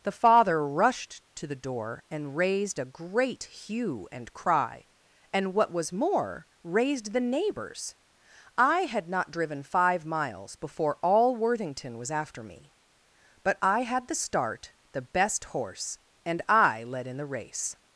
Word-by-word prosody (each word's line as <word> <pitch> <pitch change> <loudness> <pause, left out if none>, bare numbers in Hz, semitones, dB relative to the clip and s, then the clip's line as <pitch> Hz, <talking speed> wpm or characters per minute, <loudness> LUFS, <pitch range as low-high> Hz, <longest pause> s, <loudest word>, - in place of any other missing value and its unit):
The 200 - -2
father 230 -10 +7
rushed 215 - +1
to 170 - -8
the 145 -3 -7
door 125 -4 -7
and 150 -2 -8
raised 195 +3 +1
a - - -3
great 195 - -2
hue 225 +3 -6
and - - -13
cry, - - 0 0.4
and 195 -2 0
what 215 -2 +3
was 170 0 -3
more, 315 - -1 0.2
raised 225 +5 0
the 250 - +3
neighbors; 285 +12 -3 0.6
I 290 +9 +6
had 220 - -3
not 185 -1 -1
driven 160 -4 -4
five 180 +1 +3
miles 145 -12 -4
before 155 -1 -3
all 225 +8 +6
Worthington 215 - -2
was 120 +1 -7
after 150 -5 -5
me. 110 - -19 0.7
But - - +2
I 195 +5 +4
had 255 0 -2
the 330 - -3
start, - - -2 0.2
the - - -5
best - - +1
horse, - - -6 0.3
and 170 0 -2
I 210 - +6
led 125 +1 -8
in 125 0 -9
the 145 - -6
race. 135 -2 -5
180 Hz, 155 wpm, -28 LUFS, 145-230 Hz, 0.7 s, father